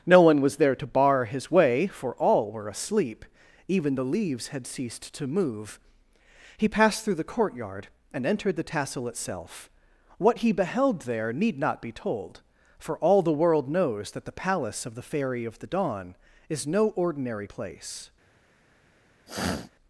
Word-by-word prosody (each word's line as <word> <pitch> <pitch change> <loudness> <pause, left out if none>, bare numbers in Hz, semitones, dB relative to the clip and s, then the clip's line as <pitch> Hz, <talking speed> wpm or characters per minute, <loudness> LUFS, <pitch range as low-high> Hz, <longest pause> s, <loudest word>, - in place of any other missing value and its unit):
No 180 +1 +11
one 155 -4 +8
was 140 0 +2
there 140 -4 +4
to 145 - -9
bar 135 +1 +4
his 125 +4 -7
way, 180 -1 +6
for 190 - -7
all 105 - +3
were 105 -1 -9
asleep. 115 - -2 0.4
Even 165 -6 +1
the 130 - -2
leaves 135 - -2
had 135 -4 -9
ceased 125 -3 -9
to 150 -4 -6
move. 120 - -3 0.8
He 215 - +3
passed 220 +1 +4
through 205 -3 0
the 160 - -3
courtyard, 120 - -4 0.2
and - - -5
entered 200 -2 0
the 165 - -2
tassel 145 -5 -4
itself. 120 - -9 0.5
What 230 +6 +4
he 230 -1 +3
beheld 210 - +1
there 115 -2 -3
need 215 - -1
not 155 - -1
be 115 - -9
told, - - -7 0.4
for - - -6
all 195 0 +6
the 170 -2 +1
world 155 -2 +3
knows 125 - -1
that - - -11
the 125 - -10
palace 185 - -3
of 125 -2 -11
the 125 - -10
Fairy 130 -5 -4
of 115 0 -10
the - - -13
Dawn 100 - -3 0.3
is 150 -4 -4
no 210 +8 +3
ordinary 130 - -3
place. - - -11
145 Hz, 165 wpm, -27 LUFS, 120-190 Hz, 0.8 s, No